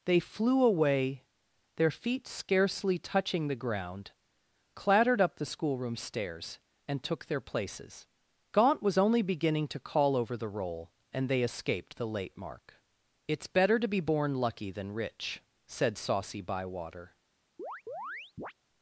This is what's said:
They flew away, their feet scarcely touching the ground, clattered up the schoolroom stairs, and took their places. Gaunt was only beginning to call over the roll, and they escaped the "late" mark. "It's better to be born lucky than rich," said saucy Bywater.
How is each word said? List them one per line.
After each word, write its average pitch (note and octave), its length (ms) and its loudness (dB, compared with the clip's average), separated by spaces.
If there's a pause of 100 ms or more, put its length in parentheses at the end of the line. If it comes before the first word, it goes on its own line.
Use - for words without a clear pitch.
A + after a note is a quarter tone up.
They F3+ 140 4
flew B3+ 440 2
away, C#3+ 600 2 (500)
their D#3+ 160 4
feet B3 360 -4
scarcely F#3+ 720 2
touching E3 520 0
the B2+ 120 -2
ground, G2 500 -4 (640)
clattered A3 480 4
up F3 140 4
the D3+ 100 -4
schoolroom B2+ 540 -2
stairs, F2+ 600 -8 (300)
and C#3+ 160 -4
took - 220 -6
their C#3+ 160 -2
places. - 680 -8 (460)
Gaunt B3+ 280 6
was G3 160 2
only A3 240 4
beginning D#3 460 0
to - 120 -8
call C#3+ 360 2
over A#2 220 0
the A2 100 -6
roll, F2+ 440 -6 (200)
and C3 180 -2
they B2+ 140 4
escaped - 540 -4
the A#2 100 -4
"late" G#2 300 -6
mark. D#2 380 -14 (520)
"It's D3+ 200 -4
better G3 300 4
to A3 120 0
be G3 100 2
born D3 360 0
lucky A2+ 360 -2
than G2 220 -6
rich," - 480 -8 (240)
said A#2 320 -2
saucy G#2 420 -2
Bywater. F#2 760 -8 (1700)